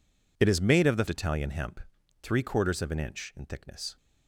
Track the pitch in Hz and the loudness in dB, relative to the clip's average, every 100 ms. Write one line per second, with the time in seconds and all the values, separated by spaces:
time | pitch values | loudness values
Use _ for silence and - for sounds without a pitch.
0 | _ _ _ _ 104 87 98 160 151 110 | _ _ _ _ 2 4 4 6 6 2
1 | 107 85 87 76 71 76 64 - - _ | -2 -2 -2 -2 -4 -6 -8 -10 -18 _
2 | _ _ - 120 131 117 92 87 76 78 | _ _ -2 -2 0 0 0 0 -2 -4
3 | 69 - - - 69 - - - - - | -4 -8 -14 -14 -12 -12 -14 -14 -14 -14
4 | _ _ | _ _